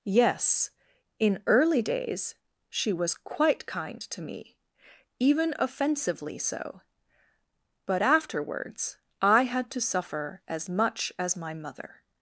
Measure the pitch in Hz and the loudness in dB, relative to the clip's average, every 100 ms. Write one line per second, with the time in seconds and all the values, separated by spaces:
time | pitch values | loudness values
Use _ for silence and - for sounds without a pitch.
0 | 208 202 226 - - - - _ _ _ | 2 4 4 2 -4 -2 -4 _ _ _
1 | _ _ 214 190 - 220 330 294 220 - | _ _ 0 2 4 4 6 2 0 -2
2 | - 180 - - _ _ _ - 220 170 | -2 -6 -8 -12 _ _ _ -4 -2 0
3 | 170 - - - 302 - - 180 156 - | -2 -4 -10 0 2 2 -4 -8 -8 -10
4 | - - 165 85 - _ _ _ - - | -12 -10 -8 -10 -14 _ _ _ -20 -20
5 | _ _ 262 294 330 - 254 - 285 285 | _ _ 2 4 0 -2 -4 0 0 0
6 | - 170 147 - - - - - _ _ | -2 -4 -8 -6 -8 -6 -8 -12 _ _
7 | _ _ _ _ _ _ _ _ - 185 | _ _ _ _ _ _ _ _ -2 2
8 | 220 320 - 160 147 - - - - - | 4 4 2 -4 -4 -6 -6 -8 -10 -10
9 | _ _ 196 220 254 254 247 254 - 185 | _ _ 6 6 6 -2 -4 -4 -2 -2
10 | - 151 147 185 - 160 - 180 226 - | -4 -6 -8 -10 -8 -8 -2 0 0 0
11 | - - 180 175 165 160 151 - - - | -8 -4 -4 -4 -6 -8 -10 -12 -14 -16
12 | _ _ | _ _